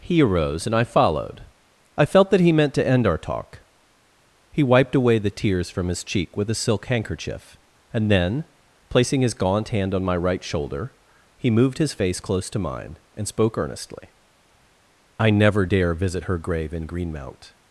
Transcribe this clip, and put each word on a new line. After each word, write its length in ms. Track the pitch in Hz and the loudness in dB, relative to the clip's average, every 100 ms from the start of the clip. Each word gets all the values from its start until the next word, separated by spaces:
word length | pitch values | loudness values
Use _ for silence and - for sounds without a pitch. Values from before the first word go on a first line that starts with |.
He 220 | - 170 | 0 4
arose 420 | 127 90 73 76 | 4 4 0 -2
and 100 | - | -2
I 80 | 113 | 0
followed. 600 | 120 156 113 76 50 - - _ _ _ _ | 2 2 2 0 -6 -14 -20 _ _ _ _
I 100 | - | -2
felt 260 | 147 190 196 | 4 4 6
that 80 | 196 | 4
he 120 | 175 | 6
meant 220 | 156 147 | 4 2
to 140 | 143 120 | 0 2
end 180 | 127 | 4
our 140 | 107 78 | 2 0
talk. 420 | - 58 - - _ _ _ _ _ _ _ _ _ | -4 -8 -8 -20 _ _ _ _ _ _ _ _ _
He 120 | - | -2
wiped 320 | 135 127 139 | 4 4 4
away 240 | 143 123 113 | 2 2 2
the 100 | 101 | 0
tears 400 | - 110 92 87 | -2 -2 0 -2
from 180 | - 90 | -4 -4
his 160 | 87 | -4
cheek 320 | - 101 82 | -4 -4 -4
with 140 | - 104 | -4 -4
a 60 | |
silk 320 | 110 - 104 - | -2 -2 -4 -2
handkerchief, 720 | 120 104 82 - - - - _ _ _ | -4 -4 -8 -8 -12 -16 -20 _ _ _
and 160 | 117 107 | -2 2
then, 360 | 98 87 127 - _ _ _ _ | 4 2 -2 -6 _ _ _ _
placing 320 | 127 123 139 | 0 2 0
his 140 | 127 | 0
gaunt 340 | - 92 101 110 | 0 0 0 -2
hand 240 | 107 95 | -2 -2
on 100 | 95 | -2
my 140 | 92 90 | 0 0
right 260 | 90 92 | 0 -2
shoulder, 520 | - 85 69 69 113 _ _ _ _ _ | -4 -6 -4 -6 -10 _ _ _ _ _
he 120 | 127 | 0
moved 280 | 113 131 131 | 4 2 2
his 160 | 151 | -4
face 260 | - 95 90 | -2 -2 -2
close 320 | - 92 - | -4 -4 -4
to 80 | 110 | -6
mine 380 | 82 62 52 78 _ | -6 -8 -12 -18 _
and 140 | - 101 | -10 -8
spoke 300 | - 113 113 | 0 0 0
earnestly: 540 | 73 - - - - _ _ _ _ _ _ _ _ _ _ - | -6 -8 -14 -18 -20 _ _ _ _ _ _ _ _ _ _ -2
"I 120 | 110 | 0
never 360 | 104 104 101 | 4 4 2
dare 300 | 90 95 87 | 0 0 0
visit 300 | 85 95 87 | -2 -4 -4
her 120 | 82 90 | -6 -6
grave 380 | 80 82 78 | -4 -6 -6
in 100 | 82 | -8
Greenmount. 720 | 78 85 87 76 65 - - _ _ | -8 -8 -8 -8 -14 -18 -20 _ _